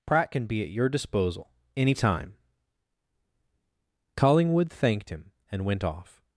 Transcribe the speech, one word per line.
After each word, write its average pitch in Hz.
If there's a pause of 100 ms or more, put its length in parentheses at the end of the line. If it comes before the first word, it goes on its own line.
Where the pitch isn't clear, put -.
"Pratt 156
can 123
be 107
at 87
your 117
disposal, 92 (240)
any 135
time." 98 (1800)
Collingwood 165
thanked 107
him 78 (200)
and 95
went 101
off. 85 (140)